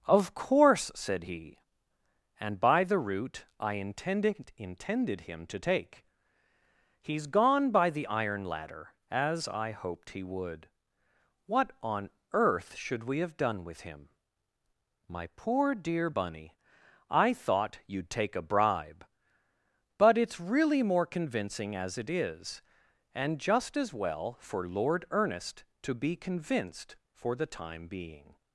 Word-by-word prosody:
"Of 195 Hz, -2 st, +6 dB
course," 275 Hz, 0 st, +6 dB
said 95 Hz, -4 st, -3 dB
he, 85 Hz, -4 st, -11 dB, 0.8 s
"and 105 Hz, -3 st, -5 dB
by 175 Hz, -, +7 dB
the 200 Hz, +1 st, +3 dB
route 115 Hz, -, -5 dB
I 105 Hz, -1 st, -2 dB
intended 175 Hz, -, -2 dB
intended 110 Hz, -, -3 dB
him 85 Hz, 0 st, -12 dB
to -, -, -8 dB
take; -, -, -2 dB, 1.0 s
he's 150 Hz, -1 st, -5 dB
gone 265 Hz, -, +5 dB
by 175 Hz, -6 st, +6 dB
the 150 Hz, -2 st, -5 dB
iron 105 Hz, -2 st, -1 dB
ladder, 80 Hz, -3 st, -9 dB, 0.2 s
as 155 Hz, +2 st, 0 dB
I 110 Hz, +1 st, -4 dB
hoped 90 Hz, -5 st, -9 dB
he 95 Hz, -, -9 dB
would. 90 Hz, -4 st, -8 dB, 0.8 s
What 260 Hz, +6 st, +2 dB
on 105 Hz, -3 st, -4 dB, 0.2 s
earth -, -, +2 dB
should 120 Hz, -3 st, -5 dB
we 135 Hz, +4 st, -2 dB
have 170 Hz, -2 st, -3 dB
done 105 Hz, -7 st, -1 dB
with 85 Hz, -1 st, -13 dB
him? 75 Hz, -4 st, -15 dB, 1.0 s
My 85 Hz, -1 st, -8 dB
poor, 280 Hz, -, +1 dB
dear 170 Hz, -5 st, -1 dB
Bunny, 80 Hz, -, -5 dB, 0.5 s
I 220 Hz, +6 st, +6 dB
thought 105 Hz, -, 0 dB
you'd 95 Hz, -3 st, -7 dB
take 105 Hz, -, -2 dB
a -, -, -2 dB
bribe! 100 Hz, +6 st, +1 dB, 0.9 s
But 225 Hz, +3 st, +9 dB
it's 230 Hz, -6 st, 0 dB
really 285 Hz, -, +3 dB
more 180 Hz, -6 st, +3 dB
convincing 110 Hz, -, -4 dB
as 95 Hz, -1 st, -5 dB
it -, -, -6 dB
is, 165 Hz, -, -4 dB, 0.5 s
and 140 Hz, +4 st, -2 dB
just 235 Hz, -, +1 dB
as 270 Hz, -6 st, -2 dB
well -, -, -4 dB
for 90 Hz, -, -5 dB
Lord 160 Hz, -, 0 dB
Ernest 205 Hz, -, -1 dB, 0.2 s
to 135 Hz, -, -2 dB
be 145 Hz, +8 st, -2 dB
convinced 165 Hz, -, -4 dB, 0.2 s
for 120 Hz, 0 st, -3 dB
the 155 Hz, +5 st, -2 dB
time 80 Hz, -, -11 dB
being." 80 Hz, -5 st, -12 dB
120 Hz, 140 wpm, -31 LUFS, -, 1.0 s, But